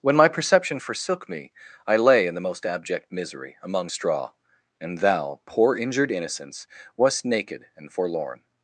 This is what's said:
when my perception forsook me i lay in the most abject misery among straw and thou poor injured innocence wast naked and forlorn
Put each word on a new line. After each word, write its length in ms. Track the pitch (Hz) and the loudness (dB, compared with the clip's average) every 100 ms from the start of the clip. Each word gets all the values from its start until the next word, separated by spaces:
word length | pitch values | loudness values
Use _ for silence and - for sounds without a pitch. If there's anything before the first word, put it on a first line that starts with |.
when 140 | 139 | 4
my 120 | 151 160 | 6 6
perception 520 | 165 - 185 - 139 | 4 2 2 2 -8
forsook 500 | - 147 - 180 - | -8 -8 -4 -6 -6
me 240 | 82 67 - - - - | -12 -14 -20 -20 -12 0
i 120 | 110 | 4
lay 280 | 123 123 90 | 6 6 4
in 80 | |
the 60 | 85 | -2
most 260 | 90 87 - | -6 -6 -6
abject 460 | 87 82 85 _ | -6 -6 -6 _
misery 460 | 92 85 69 67 _ | -8 -8 -10 -16 _
among 300 | 90 95 90 | -6 -4 -4
straw 440 | - 87 73 64 _ _ _ _ _ | -4 -2 -2 -4 _ _ _ _ _
and 180 | 80 87 | -10 0
thou 400 | 98 87 71 71 | 2 2 -2 -10
poor 320 | - - 117 117 | -6 2 2 2
injured 340 | 120 127 139 | -2 -2 -2
innocence 560 | 92 82 - 69 - - - - - | -2 -6 -10 -14 -18 -20 -20 -18 2
wast 260 | 131 - | 2 2
naked 440 | 123 110 - 69 - - | -2 -2 -2 -12 -14 -20
and 140 | 76 | -12
forlorn 500 | - 90 82 69 62 _ _ | -4 -4 -4 -6 -10 _ _